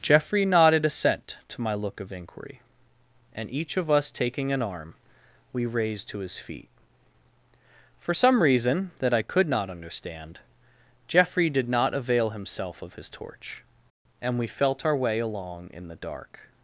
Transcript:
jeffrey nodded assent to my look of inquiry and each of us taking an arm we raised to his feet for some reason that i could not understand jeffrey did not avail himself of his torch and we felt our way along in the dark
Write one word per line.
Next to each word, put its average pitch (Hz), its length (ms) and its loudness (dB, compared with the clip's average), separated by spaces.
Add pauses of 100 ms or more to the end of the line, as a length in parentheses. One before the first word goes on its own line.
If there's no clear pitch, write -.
jeffrey 190 440 4
nodded 160 380 6
assent - 540 0 (100)
to - 140 -10
my 110 140 0
look 104 240 -6
of 98 120 -8
inquiry 90 500 -12 (760)
and 107 140 -8
each 151 280 -4
of 170 120 -2
us 147 220 4
taking 135 400 -2
an 135 100 0
arm 85 320 -6 (600)
we 123 120 0
raised 110 440 -2
to 104 100 -8
his 95 180 -4
feet - 300 -12 (1300)
for 175 120 -2
some 247 300 6
reason 139 580 4
that 123 140 2
i 113 80 2
could 180 260 0
not 104 220 -2
understand 82 680 -10 (680)
jeffrey 170 440 2
did 131 180 0
not 123 260 2
avail 120 360 0
himself 98 520 -6
of 90 120 -12
his 87 140 -10
torch - 540 -14 (580)
and 120 200 -2
we 117 80 -2
felt 135 360 0
our 151 120 2
way 117 240 0
along 90 520 -6
in 90 160 -12
the 82 80 -10
dark 73 440 -10 (240)